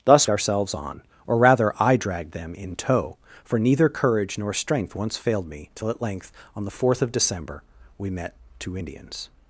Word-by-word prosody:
Thus 145 +1 +9
ourselves 100 -1 0
on, - - -9 0.2
or 120 - +1
rather 120 -3 +6
I 130 +1 +6
dragged 85 -8 -6
them 80 +1 -10
in 95 -2 -12
tow, - - -1 0.3
for 120 - -2
neither 135 +8 +4
courage 110 -9 0
nor 105 -1 -4
strength - - -2
once 110 +2 -4
failed 105 -7 -2
me 75 -1 -15
till 110 0 -5
at 115 - -7
length, 95 -7 -6 0.2
on 105 - -7
the 100 - -7
fourth 125 +4 0
of 130 - +1
December, 100 -9 -1 0.3
we 100 - -7
met 90 -2 -8 0.2
two 90 0 -8
Indians. 85 -4 -11
105 Hz, 190 wpm, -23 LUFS, 95-120 Hz, 0.3 s, Thus